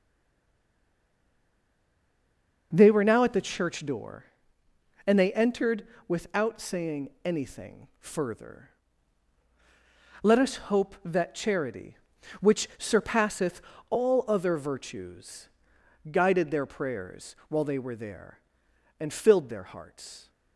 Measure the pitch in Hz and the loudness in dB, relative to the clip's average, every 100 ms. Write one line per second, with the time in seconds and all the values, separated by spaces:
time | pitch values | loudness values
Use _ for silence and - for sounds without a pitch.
0 | _ _ _ _ _ _ _ _ _ _ | _ _ _ _ _ _ _ _ _ _
1 | _ _ _ _ _ _ _ _ _ _ | _ _ _ _ _ _ _ _ _ _
2 | _ _ _ _ _ _ _ 165 208 214 | _ _ _ _ _ _ _ 8 8 8
3 | 202 233 240 120 - - 175 - 143 117 | 4 4 2 0 -4 -6 -6 -6 -8 -8
4 | 107 50 _ _ _ _ _ _ _ _ | -10 -16 _ _ _ _ _ _ _ _
5 | - 202 185 220 240 240 240 220 - - | 2 4 4 2 0 0 -2 -2 -8 -20
6 | - 170 - 202 220 220 - 180 165 147 | -6 -6 -2 -2 -2 -4 -8 -6 -4 -6
7 | 135 _ 180 165 127 - 92 98 127 _ | -8 _ -4 -4 -6 -12 -16 -18 -20 _
8 | - - 131 104 57 - - _ _ _ | -12 -6 -6 -8 -14 -20 -20 _ _ _
9 | _ _ _ _ _ _ _ _ _ _ | _ _ _ _ _ _ _ _ _ _
10 | _ - 202 233 262 - - 202 196 - | _ -2 4 6 4 -2 -2 0 0 -6
11 | 170 170 170 - 220 190 135 95 98 - | -4 -2 -2 -4 -2 -2 -4 -8 -18 -20
12 | _ _ - - 196 208 - - - 208 | _ _ -20 2 4 4 -2 -8 0 0
13 | - 233 214 - 180 - - - _ 240 | 2 0 0 0 -4 -4 -20 -20 _ 0
14 | 247 254 - 208 180 165 139 135 - 110 | 2 2 2 0 0 -2 -4 -6 -8 -12
15 | 90 87 - - - _ _ _ _ _ | -12 -16 -20 -20 -20 _ _ _ _ _
16 | 156 180 185 180 156 151 131 - 139 113 | -4 2 4 4 2 -2 -4 -6 -6 -6
17 | 90 87 - - _ 156 147 139 127 113 | -8 -14 -20 -20 _ -2 -2 -4 -6 -8
18 | 110 87 90 - _ _ _ _ _ _ | -10 -12 -18 -20 _ _ _ _ _ _
19 | 156 - 220 196 127 110 92 90 80 - | -10 2 6 6 2 -12 -12 -16 -18 -20
20 | - - - _ _ | -20 -20 -20 _ _